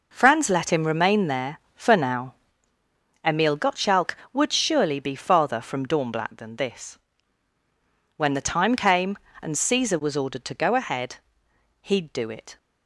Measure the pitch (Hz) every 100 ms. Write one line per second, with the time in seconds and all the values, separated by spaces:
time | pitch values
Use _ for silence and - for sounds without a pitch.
0 | _ - 254 311 285 180 156 165 156 156
1 | 180 214 170 131 131 156 _ _ - 208
2 | 131 123 127 _ _ _ _ _ _ _
3 | _ _ 160 156 156 147 277 - - 190
4 | 165 - - 262 294 - - 311 180 139
5 | 139 135 - 180 147 117 - 135 131 156
6 | 123 113 110 110 110 113 131 - - -
7 | _ _ _ _ _ _ _ _ _ _
8 | _ - 147 135 - 170 196 254 202 180
9 | 185 202 _ - - 151 - 247 254 170
10 | 147 143 135 123 - 131 165 247 - 131
11 | 123 - _ _ _ _ _ _ - 202
12 | 160 - 113 110 - - _ _